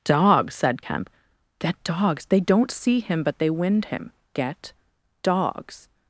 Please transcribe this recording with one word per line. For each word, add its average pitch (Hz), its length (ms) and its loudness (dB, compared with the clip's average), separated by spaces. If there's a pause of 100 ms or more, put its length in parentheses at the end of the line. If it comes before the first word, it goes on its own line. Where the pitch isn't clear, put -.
"Dogs," 156 520 4
said 131 260 -2
Kemp. - 300 -8 (500)
"Get - 240 -4
dogs. 170 440 -2
They 190 140 4
don't 208 300 2
see 240 300 0
him, 165 220 -2
but 143 160 -2
they 160 120 2
wind 185 360 0
him. - 260 -10 (200)
Get - 400 -6 (500)
dogs." - 680 -4 (220)